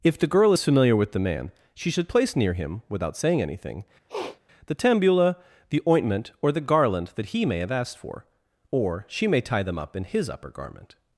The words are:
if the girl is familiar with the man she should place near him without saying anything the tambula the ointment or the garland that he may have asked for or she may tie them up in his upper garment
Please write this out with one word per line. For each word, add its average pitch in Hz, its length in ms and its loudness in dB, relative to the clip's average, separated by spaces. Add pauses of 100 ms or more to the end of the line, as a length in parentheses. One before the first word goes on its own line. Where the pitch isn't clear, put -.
if 170 140 2
the 160 100 0
girl 196 260 4
is 180 120 2
familiar 131 320 6
with 104 160 0
the 98 80 -4
man 85 320 -2 (240)
she - 140 -6
should 170 180 -4
place 247 280 0
near 98 180 2
him 87 340 -6
without 85 300 -6
saying 160 240 0
anything 76 420 -8 (800)
the 156 100 -6
tambula 185 600 2 (320)
the 143 180 -2
ointment 113 440 2 (100)
or 147 100 2
the 147 160 -4
garland 110 500 2
that 107 100 -6
he 226 180 -2
may 98 140 0
have 90 120 -4
asked 127 280 -6
for - 260 -14 (460)
or 101 360 -2
she - 200 -2
may 143 160 2
tie 104 200 -2
them 90 140 -4
up 76 180 -10
in 95 100 -6
his 202 220 -4
upper 64 220 -12
garment 60 460 -14 (220)